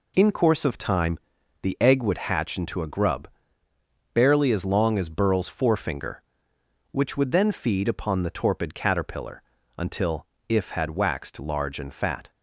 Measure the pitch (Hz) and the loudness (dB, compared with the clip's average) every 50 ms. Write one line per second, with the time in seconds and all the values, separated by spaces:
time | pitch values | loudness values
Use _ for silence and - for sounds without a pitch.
0 | _ _ _ 180 202 214 190 - 175 160 160 - - 135 - - - - 98 87 | _ _ _ 4 4 4 4 4 4 4 4 4 2 -2 -2 0 -2 0 2 2
1 | 82 82 85 - _ _ _ _ _ _ _ _ - 95 - _ 113 127 135 135 | 2 0 0 -4 _ _ _ _ _ _ _ _ -6 -6 -2 _ 4 4 4 4
2 | 120 107 90 - - - 98 78 80 - - 95 85 - - 87 82 76 - 98 | 2 -2 -2 -2 -4 -4 -2 -2 -2 -4 -4 -6 -6 -4 -4 -6 -6 -6 -2 0
3 | 101 90 69 65 - - _ _ _ _ _ _ _ _ _ _ _ _ _ _ | 0 0 0 -2 -8 -18 _ _ _ _ _ _ _ _ _ _ _ _ _ _
4 | _ _ _ 117 123 139 147 147 147 135 110 95 92 95 98 104 110 113 110 101 | _ _ _ 2 4 4 4 4 4 2 0 0 0 2 2 4 4 4 2 0
5 | 90 80 80 - 101 98 95 92 90 - - - 131 120 110 - - - 76 69 | -2 -4 -2 0 2 2 2 0 0 -4 -4 0 0 0 0 0 -2 -6 -6 -6
6 | - 57 - - _ _ _ _ _ _ _ _ _ _ _ _ _ _ - 131 | -8 -10 -12 -12 _ _ _ _ _ _ _ _ _ _ _ _ _ _ -4 -2
7 | 139 - - 143 139 127 143 180 208 214 190 - - 123 101 95 98 117 110 - | -2 -2 0 -2 -2 2 2 2 2 2 -2 -2 -2 0 0 2 0 -2 -2 -4
8 | - 107 98 92 87 82 _ - - 107 92 _ 87 76 - - - 104 95 87 | -2 -2 -2 0 -2 -4 _ -2 -2 -2 0 _ -4 -8 -8 -2 -2 0 0 0
9 | 80 - - 76 60 55 50 - _ _ _ _ _ _ _ - 87 85 - - | -2 -4 -8 -10 -8 -10 -14 -16 _ _ _ _ _ _ _ -6 -6 -6 -2 -2
10 | 98 85 80 73 - _ _ _ _ _ 113 110 - - - 87 80 82 78 90 | -2 -2 -2 -4 -8 _ _ _ _ _ -2 -2 -2 -2 -4 -4 -4 -4 -2 -2
11 | 101 90 69 69 - - - - 67 76 76 73 71 71 67 - 69 71 - - | -2 -2 -2 -4 -8 -12 -12 -10 -6 -4 -4 -2 -4 -4 -6 -8 -10 -12 -6 -4
12 | - 90 71 - - - _ _ | -4 -4 -4 -6 -10 -20 _ _